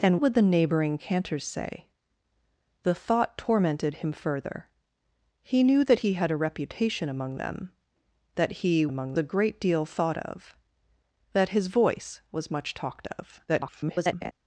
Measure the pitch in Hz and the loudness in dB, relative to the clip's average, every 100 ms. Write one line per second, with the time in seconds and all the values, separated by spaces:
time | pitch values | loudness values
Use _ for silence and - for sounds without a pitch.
0 | 190 180 277 240 202 175 165 160 156 151 | 4 4 4 4 6 6 4 2 0 -2
1 | - 185 185 147 - - - - _ _ | -2 -2 -2 -6 -6 -8 -8 -10 _ _
2 | _ _ _ _ _ _ _ _ 180 170 | _ _ _ _ _ _ _ _ -2 -2
3 | - 233 - - - 220 175 151 151 147 | 0 0 0 -4 0 2 2 0 -4 -2
4 | 156 151 160 139 - - - _ _ _ | -6 -4 -4 -4 -6 -12 -16 _ _ _
5 | _ _ _ _ - 254 254 277 277 233 | _ _ _ _ -2 4 6 6 6 4
6 | 208 180 170 151 156 - 139 - 226 - | 4 0 0 0 -2 -4 -10 -2 -2 -2
7 | 151 135 131 135 - - 180 _ _ _ | -4 -4 -6 -6 -8 -8 -12 _ _ _
8 | _ _ _ - 170 - 180 165 151 135 | _ _ _ -4 -2 0 0 2 0 -2
9 | 131 139 156 190 214 - 190 165 156 - | -2 -2 -2 0 -2 0 0 0 -2 -2
10 | 165 - - - - _ _ _ _ _ | -2 -4 -8 -12 -16 _ _ _ _ _
11 | _ _ _ 202 185 208 185 240 202 - | _ _ _ 0 2 0 0 2 2 0
12 | - - _ 160 160 147 - - 135 - | -10 -18 _ -10 -6 -6 -6 -8 -8 -8
13 | - - - - - 160 139 - 151 175 | -12 -12 -14 -20 -4 -2 -2 -6 -4 -2
14 | 165 175 - _ | -2 -4 -10 _